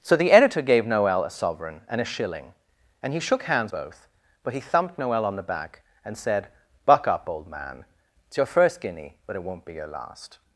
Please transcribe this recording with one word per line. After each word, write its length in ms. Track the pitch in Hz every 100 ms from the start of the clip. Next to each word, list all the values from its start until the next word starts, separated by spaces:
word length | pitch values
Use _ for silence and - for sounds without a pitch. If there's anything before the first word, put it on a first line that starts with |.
So 120 | -
the 160 | 165 175
Editor 300 | 202 269 165
gave 260 | 135 120 110
Noel 360 | 110 101 92
a 60 | 76
sovereign 520 | - 92 80 80 78 -
and 140 | 113
a 40 |
shilling, 480 | 117 - 104 80 65 _ _ _ _ _
and 100 | 131
he 60 | 160
shook 240 | 160 262
hands 300 | - 139 107
both, 380 | 85 71 - _ _ _ _
but 100 | 135
he 80 | 131
thumped 360 | - 170 180 180
Noel 280 | 127 113
on 100 | 104
the 80 | 98
back 380 | 92 85 80 - _ _
and 120 | 107 107
said 300 | 120 101 - _ _ _
'Buck 220 | - 135 120
up, 220 | 85 -
old 200 | 78 90
man! 360 | 76 69 64 - _ _ _ _
It's 100 | -
your 80 |
first 340 | 135 175 175 -
guinea, 360 | 104 82 73 _ -
but 80 |
it 80 | 98
won't 220 | 90 90
be 80 | 85
your 140 | 80 76
last. 520 | 73 62 - - - _